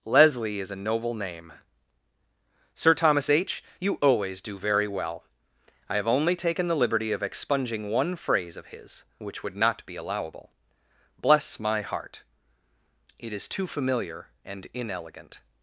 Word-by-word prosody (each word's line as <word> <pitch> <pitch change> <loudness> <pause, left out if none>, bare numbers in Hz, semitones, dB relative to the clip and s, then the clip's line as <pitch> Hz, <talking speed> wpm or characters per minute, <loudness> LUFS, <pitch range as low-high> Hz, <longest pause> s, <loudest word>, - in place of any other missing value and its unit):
Leslie 120 -9 +6
is 95 +1 -6
a - - -5
noble 115 +4 -2
name. 85 -6 -7 1.2
Sir 165 0 +5
Thomas 150 -3 +4
H. 155 +6 +2 0.2
you 195 +2 +1
always 100 -9 +2
do 100 -1 -7
very 105 +1 +2
well. 85 -5 -5 0.6
I 105 - 0
have 105 - -1
only 155 +9 +3
taken 175 0 0
the 165 - +2
liberty 110 -5 +1
of - - -1
expunging 115 0 -2
one 135 +11 +1
phrase 90 - -1
of - - -13
his - - -14
which - - -9
would - - -7
not - - +2
be - - -10
allowable, 80 - -6 0.7
"Bless 150 -1 +4
my 110 0 0
heart!" - - -7 0.9
It 115 -2 -9
is 100 - -5
too 190 -1 -2
familiar 125 - -3 0.2
and 100 -1 -10
inelegant. 95 -9 -8
110 Hz, 150 wpm, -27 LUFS, 100-145 Hz, 1.2 s, Leslie